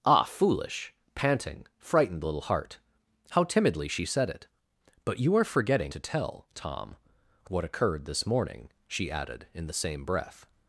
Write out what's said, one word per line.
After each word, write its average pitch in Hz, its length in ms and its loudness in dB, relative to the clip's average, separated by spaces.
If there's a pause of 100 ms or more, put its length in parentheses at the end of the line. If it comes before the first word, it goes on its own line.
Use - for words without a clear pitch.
Ah, 90 200 8
foolish, - 720 0 (180)
panting, - 540 -2 (100)
frightened 95 460 2
little 76 180 0
heart, - 380 -2 (520)
how 175 120 6
timidly 117 440 2
she 87 160 -4
said 123 280 0
it! - 160 -14 (580)
'But 98 140 -2
you 151 160 4
are 226 80 4
forgetting 113 500 2
to - 100 -8
tell, - 540 -6
Tom; - 420 -8 (520)
what 92 140 0
occurred 80 440 0
this - 200 -4
morning,' 107 440 -2 (180)
she - 220 -4
added 69 420 -6
in 82 140 -8
the 78 80 -8
same 73 320 -4
breath. - 400 -4 (220)